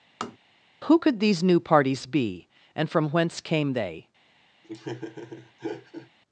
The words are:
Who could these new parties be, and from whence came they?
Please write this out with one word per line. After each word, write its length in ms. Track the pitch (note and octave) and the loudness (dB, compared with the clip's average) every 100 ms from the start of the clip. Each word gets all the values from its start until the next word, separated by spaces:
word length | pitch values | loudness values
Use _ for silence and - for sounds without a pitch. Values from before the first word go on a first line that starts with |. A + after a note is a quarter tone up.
| _ _ - - _ _ _ _ - | _ _ -14 -14 _ _ _ _ 4
Who 120 | E4 | 4
could 220 | D#4+ A3 | 4 2
these 240 | G#3+ F3+ | 2 4
new 160 | F#3 E3+ | 4 2
parties 480 | - D#3 C3+ C3+ C3 | 6 4 4 -2 -4
be, 400 | D3 A2+ F2 _ _ _ | -2 -2 -6 _ _ _
and 160 | - D#3 | -6 -2
from 200 | E3+ D#3 | -2 0
whence 320 | E3 E3+ - | 0 -2 -6
came 320 | - D#3+ C#3+ | -4 -2 -2
they? 340 | B2 F#2+ E2 _ _ _ _ _ _ _ A2 - A#2+ A2 - A#2 A2+ - _ A2 G#2 - - - _ _ | -4 -6 -10 _ _ _ _ _ _ _ -14 -12 -12 -14 -16 -18 -18 -20 _ -12 -12 -14 -20 -20 _ _